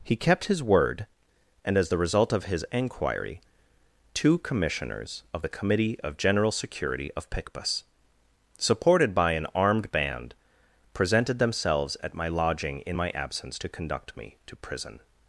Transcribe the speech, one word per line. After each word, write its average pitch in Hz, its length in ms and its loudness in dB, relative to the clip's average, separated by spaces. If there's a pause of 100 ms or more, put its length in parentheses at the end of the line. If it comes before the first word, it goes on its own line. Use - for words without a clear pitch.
He 123 120 0
kept 170 300 2
his 175 180 -2
word, 92 420 4 (580)
and 101 140 2
as 90 120 2
the 92 80 2
result 87 360 4
of 98 120 -2
his 87 260 -2
enquiry 73 720 -4 (720)
two 165 260 4
Commissioners 65 840 -4 (100)
of 85 100 -6
the - 80 -4
Committee 107 540 0
of 76 140 -6
General 104 340 4
Security 67 640 -6
of - 140 -8
Picpus, - 540 -6 (760)
supported 156 560 4
by 85 200 4
an 78 220 -2
armed 104 360 2
band, 64 440 -2 (580)
presented 113 460 2
themselves 82 640 0
at 85 120 -8
my 82 120 -4
lodging 82 540 0
in 90 160 -4
my 87 160 0
absence - 480 -8
to - 120 -8
conduct - 460 -6
me 55 220 -14 (100)
to - 80 -16
prison. - 440 -10 (300)